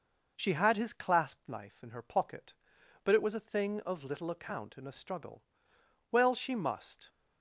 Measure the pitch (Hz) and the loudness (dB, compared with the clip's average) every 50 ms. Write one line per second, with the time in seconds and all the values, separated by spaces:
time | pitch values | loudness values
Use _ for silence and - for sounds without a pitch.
0 | _ _ _ _ _ _ _ - - 202 165 143 190 214 226 202 233 220 - _ | _ _ _ _ _ _ _ -4 0 0 2 4 4 4 4 4 0 -4 -6 _
1 | - - 180 170 151 - - _ _ - 120 107 101 101 _ _ - 117 113 120 | 0 4 4 4 4 2 -8 _ _ -10 -10 -10 -10 -14 _ _ -16 -12 -12 -12
2 | - _ - 190 165 - - - _ - - _ _ _ _ _ _ _ _ _ | -14 _ 0 0 0 0 -6 -14 _ -18 -20 _ _ _ _ _ _ _ _ _
3 | _ 202 196 - - 214 196 220 - _ - 208 202 202 208 208 - - 185 160 | _ 4 6 6 6 2 -2 -2 -8 _ 0 0 0 0 -2 -4 -4 -4 -6 -6
4 | 139 131 143 - 170 165 170 165 - - 208 143 104 104 - - 131 139 - - | -4 -6 -6 -4 -4 -6 -6 _ -8 -8 -8 -8 -8 -10 -14 -12 -12 -12 -12 -12
5 | - - 190 165 - 107 107 - _ _ _ _ _ _ _ _ _ _ _ _ | -10 -8 -8 -8 -8 -12 -16 -18 _ _ _ _ _ _ _ _ _ _ _ _
6 | _ _ - 240 247 254 254 - - - 262 226 165 135 107 95 - - - _ | _ _ 4 6 6 6 4 0 -4 -4 -2 0 0 -2 -2 -4 -8 -16 -16 _
7 | - - _ _ _ _ _ _ | -18 -20 _ _ _ _ _ _